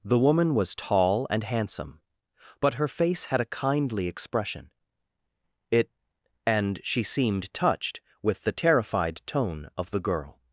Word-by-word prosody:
The 120 Hz, +3 st, +3 dB
woman 155 Hz, +4 st, +5 dB
was 95 Hz, -5 st, +2 dB
tall 95 Hz, 0 st, +2 dB
and 110 Hz, +1 st, 0 dB
handsome, 110 Hz, -2 st, -3 dB, 0.6 s
but 140 Hz, -3 st, +3 dB
her 150 Hz, +3 st, 0 dB
face 170 Hz, +5 st, +1 dB
had 130 Hz, -2 st, +1 dB
a -, -, -2 dB
kindly 135 Hz, -6 st, -1 dB
expression 90 Hz, -, -4 dB, 1.0 s
it, 115 Hz, 0 st, +3 dB, 0.5 s
and 105 Hz, -4 st, +1 dB
she 120 Hz, -, +1 dB
seemed 100 Hz, -4 st, +1 dB
touched -, -, 0 dB, 0.2 s
with -, -, -1 dB
the -, -, +1 dB
terrified 105 Hz, -, +2 dB
tone 85 Hz, -, -3 dB
of 90 Hz, +1 st, -5 dB
the 100 Hz, -, -1 dB
girl. 85 Hz, -7 st, -4 dB
110 Hz, 140 wpm, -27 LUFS, 95-135 Hz, 1.0 s, woman